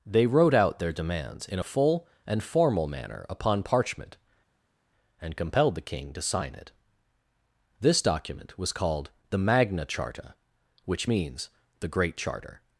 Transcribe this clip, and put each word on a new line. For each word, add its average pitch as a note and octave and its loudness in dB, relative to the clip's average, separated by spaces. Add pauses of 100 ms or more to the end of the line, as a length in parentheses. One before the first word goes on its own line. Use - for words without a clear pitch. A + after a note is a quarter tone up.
They A2 4
wrote C#3+ 6
out G2+ 4
their E2+ 0
demands D#2+ -4
in F#2+ -4
a F#2 -2
full D#3 0 (180)
and G#2+ -2
formal A#2 2
manner A#1 -10
upon G2+ 0
parchment, - -2 (1040)
and E2 -8
compelled F2 2
the D#2+ -8
king C#2 -8
to E2 -8
sign D2+ -4
it. - -18 (1080)
This D#3+ 4
document D2+ -2
was F2+ -4
called D#2 -2 (200)
the G2+ 0
MAGNA G2 2
CHARTA, - -8 (500)
which F#2 -2
means E2 -2 (300)
the E2+ -4
great F2 0
charter. - -8 (180)